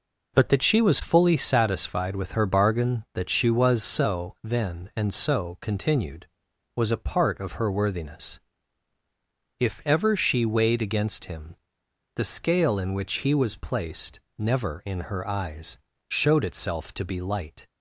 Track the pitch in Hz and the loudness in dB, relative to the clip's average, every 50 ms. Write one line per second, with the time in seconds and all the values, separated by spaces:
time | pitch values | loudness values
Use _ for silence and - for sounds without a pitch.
0 | _ _ _ _ _ _ _ 135 127 - 143 135 - - - 226 226 202 139 - | _ _ _ _ _ _ _ 4 4 6 4 4 4 4 4 4 4 4 2 2
1 | - - - 170 180 175 170 139 - - - 120 113 104 95 85 - - - 92 | 0 4 4 4 6 6 2 2 2 2 4 4 4 2 0 -2 -4 -4 -4 -4
2 | 92 95 98 95 95 - - 113 107 95 95 98 101 107 110 117 120 123 123 117 | -2 -2 -2 -4 -6 -2 0 0 0 2 4 4 4 4 2 0 0 0 -2 -4
3 | - _ _ 92 90 - - - - 120 113 120 123 127 123 113 - - - - | -6 _ _ -8 -4 -2 0 2 2 2 4 4 4 4 4 2 2 2 2 2
4 | 139 110 95 87 87 90 - _ - 110 117 120 110 92 85 85 85 - _ 110 | 2 0 0 -2 -6 -8 -12 _ -6 -4 -2 -2 -2 -2 -4 -8 -10 -8 _ -2
5 | 107 104 - - - - 143 107 90 85 90 _ - - 104 95 - 156 156 135 | -2 0 0 0 0 0 0 0 -2 -4 -10 _ -4 -4 -2 0 0 0 0 0
6 | 90 71 69 80 - _ _ _ _ _ _ _ _ _ _ - 117 104 117 - | 0 -4 -8 -12 -16 _ _ _ _ _ _ _ _ _ _ -2 0 0 -2 -2
7 | _ - - 180 165 117 90 - 98 90 - - 117 104 95 104 104 104 92 87 | _ -2 0 2 2 2 0 -2 -6 -8 -4 -2 -2 0 2 2 0 0 0 -4
8 | 80 73 71 - - - - - _ _ _ _ _ _ _ _ _ _ _ _ | -6 -8 -10 -10 -10 -10 -10 -12 _ _ _ _ _ _ _ _ _ _ _ _
9 | _ _ _ _ _ _ _ _ _ _ _ _ 123 110 - - - 151 147 165 | _ _ _ _ _ _ _ _ _ _ _ _ -2 -2 -2 -4 0 0 0 2
10 | 202 214 214 - - - - 123 117 110 107 110 113 113 120 117 113 101 107 104 | 2 0 0 0 0 0 2 2 0 2 2 2 2 2 2 0 -2 -2 0 0
11 | 104 113 - - - - 85 80 78 82 - _ _ _ _ _ _ _ _ _ | 0 0 -2 -4 -4 -6 -8 -10 -10 -14 -16 _ _ _ _ _ _ _ _ _
12 | _ _ _ - 110 - - - - 165 170 180 170 131 104 98 92 95 95 98 | _ _ _ -2 -2 0 -2 -2 0 0 2 2 2 2 2 0 0 -2 -2 -2
13 | 95 - - - - 139 147 147 127 110 - - - - 127 113 85 80 80 - | -2 -4 -6 -2 0 0 2 2 2 0 -2 -6 -6 -4 -4 -4 -4 -4 -6 -6
14 | - - - - _ _ _ - 104 110 123 131 113 85 76 85 _ 101 95 90 | -6 -6 -8 -12 _ _ _ -2 0 0 2 2 0 -4 -6 -6 _ -6 -4 -4
15 | 87 - 101 92 92 101 101 101 92 82 78 78 82 - - - _ _ _ _ | -4 -4 -6 -6 -4 -4 -4 -4 -4 -6 -8 -10 -10 -12 -12 -12 _ _ _ _
16 | _ _ - - - 147 156 151 110 87 - - - 95 85 80 - - - - | _ _ -2 0 2 2 2 2 0 -2 -2 -2 -2 -2 -2 -4 -6 -8 -6 -6
17 | 92 90 95 90 90 95 104 101 80 78 _ - - _ _ _ | -4 -4 -4 -6 -4 -4 -4 -4 -6 -10 _ -20 -20 _ _ _